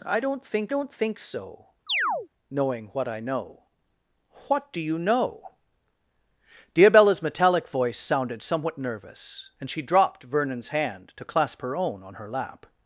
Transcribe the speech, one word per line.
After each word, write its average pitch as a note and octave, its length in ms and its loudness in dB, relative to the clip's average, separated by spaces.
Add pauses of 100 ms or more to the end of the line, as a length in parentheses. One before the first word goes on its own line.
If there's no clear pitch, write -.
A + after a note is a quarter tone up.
"I F3 140 0
don't C4+ 240 -4
think G#3+ 300 -4
don't C#4 240 -4
think A3 280 -4
so, - 480 -8 (800)
knowing C3+ 400 -2
what B2+ 200 -4
I A2 100 -6
know." A2+ 460 -6 (800)
"What C#4 260 -2
do E3+ 80 -6
you D#3+ 200 -4
know?" G#3+ 560 0 (1200)
Diabella's G3+ 460 8
metallic F3 440 2
voice B2 320 0
sounded B2 420 -2
somewhat D#3+ 380 -2
nervous, - 720 -10 (100)
and C3+ 80 -8
she - 140 -4
dropped E3+ 400 2
Vernon's C3 460 -2
hand A#2 480 -4
to - 80 -14
clasp - 380 -2
her B2+ 120 -4
own C#3 300 -4
on F#2+ 100 -16
her G#2 160 -12
lap. A#2+ 360 -8 (200)